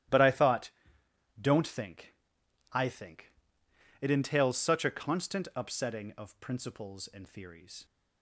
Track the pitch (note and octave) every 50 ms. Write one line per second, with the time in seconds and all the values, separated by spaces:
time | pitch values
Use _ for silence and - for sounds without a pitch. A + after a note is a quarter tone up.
0 | _ - - C3 C3+ C3+ C3 - D3+ C3+ A#2+ A2+ - - _ _ _ - _ _
1 | _ _ _ _ _ _ _ G#2+ G2+ C3+ C#3+ E3 D#3 - - - G#2+ F#2 E2 -
2 | - - _ _ _ _ _ _ _ _ _ _ _ _ - B2+ C3 B2+ - -
3 | G#2+ F2 D#2+ - - - _ _ _ _ _ _ _ _ _ _ _ _ _ _
4 | - C#3 C#3+ C#3 C3 - D3 D3 C#3 B2+ B2 - - - E3 D#3+ - C#3 - -
5 | - C#3+ D#3+ F#3 - - - G3 F3 - _ B2+ B2 - - - C3+ A#2+ A2 A2
6 | G2+ G#2 - - G#2+ G2+ - _ - - B2+ A#2+ - B2 - - A2 G2 G2 F#2+
7 | - - - G2+ F#2+ - - G#2 F#2 F2 E2 E2 F2+ - - - - _ _ _
8 | _ _ _ _